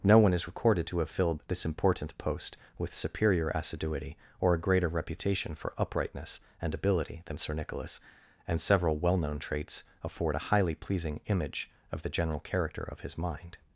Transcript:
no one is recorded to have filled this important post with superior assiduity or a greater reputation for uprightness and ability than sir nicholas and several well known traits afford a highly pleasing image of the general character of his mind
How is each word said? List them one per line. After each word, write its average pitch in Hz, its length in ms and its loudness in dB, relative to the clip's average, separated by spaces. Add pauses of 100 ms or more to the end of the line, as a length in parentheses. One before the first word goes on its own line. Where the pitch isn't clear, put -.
no 104 140 10
one 104 160 8
is 85 140 0
recorded 92 400 2
to 87 120 -2
have 80 120 -2
filled 85 360 0
this - 160 -2
important 85 540 0
post - 400 -4 (220)
with 85 140 -4
superior 87 560 0
assiduity 78 680 -4 (220)
or 90 160 6
a 80 40 -2
greater 90 300 2
reputation 82 640 -2
for - 240 -6
uprightness - 640 -4 (200)
and 82 140 -2
ability 82 520 0
than 78 120 -6
sir - 160 -4
nicholas 73 460 -4 (480)
and 85 120 0
several 87 380 4
well 87 200 2
known 76 200 -2
traits - 460 -6 (200)
afford 78 300 -4
a - 160 -6
highly 95 240 4
pleasing 82 540 -4
image 80 420 -2 (220)
of 78 100 -6
the - 80 -6
general 80 300 -2
character - 420 -2
of - 200 -10
his - 140 -8
mind 85 420 -6 (180)